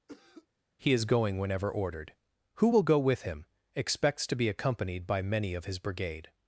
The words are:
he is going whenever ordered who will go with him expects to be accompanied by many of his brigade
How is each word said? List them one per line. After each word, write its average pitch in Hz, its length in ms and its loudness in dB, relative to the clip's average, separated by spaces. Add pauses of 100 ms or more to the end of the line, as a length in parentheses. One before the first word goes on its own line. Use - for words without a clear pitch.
(800)
he 139 140 4
is 113 100 2
going 107 320 2
whenever 98 340 -2
ordered 82 440 -4 (400)
who 226 160 4
will 233 140 6
go 151 180 4
with 131 220 2
him 76 240 -8 (280)
expects - 540 -2
to 131 80 -2
be 120 100 2
accompanied 92 600 -2
by 98 120 0
many 101 320 0
of 87 120 -6
his 95 120 -6
brigade 87 520 -6 (180)